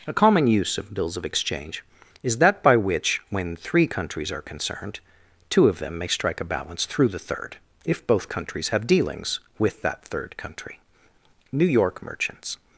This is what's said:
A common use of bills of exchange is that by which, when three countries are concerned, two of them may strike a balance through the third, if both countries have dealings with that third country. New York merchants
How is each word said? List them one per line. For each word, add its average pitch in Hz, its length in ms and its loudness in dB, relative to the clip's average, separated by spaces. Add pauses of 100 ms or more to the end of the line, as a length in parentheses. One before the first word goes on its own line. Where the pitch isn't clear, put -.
A 151 60 -8
common 202 340 6
use 104 320 2
of - 160 -10
bills 87 200 -2
of 87 100 -6
exchange 78 580 -4 (400)
is 117 160 -2
that 185 240 4
by 131 120 8
which, 95 540 0
when 90 260 -4
three 170 300 0
countries 80 460 -6
are 76 100 -8
concerned, - 580 -8 (500)
two 175 180 6
of 90 100 2
them 78 220 -8
may 87 80 -4
strike - 340 -2
a 92 40 -4
balance 82 420 -6
through 131 240 2
the 90 160 -6
third, - 320 -8 (280)
if - 220 -2
both 104 220 2
countries - 400 -6
have 110 180 -2
dealings 120 540 0 (160)
with - 260 0
that - 220 -4
third - 320 -8
country. - 420 -14 (720)
New 151 160 2
York 110 340 2
merchants - 580 -8 (180)